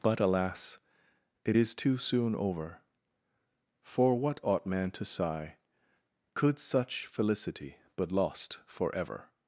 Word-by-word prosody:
But 110 +1 +4
alas, 95 -2 +1 0.7
it 110 0 +4
is 115 0 +5
too 135 -2 +2
soon 120 -3 +2
over! 85 -5 -3 1.0
For 125 0 +4
what 145 +4 0
ought 100 - +2
man 95 -1 -1
to - - -5
sigh, 80 -1 -2 0.8
could 145 0 +3
such 130 -3 0
felicity 105 -10 -2 0.2
but - - -2
lost - - -1
for - - -3
ever? - - -6
110 Hz, 125 wpm, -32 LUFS, 95-125 Hz, 1.0 s, is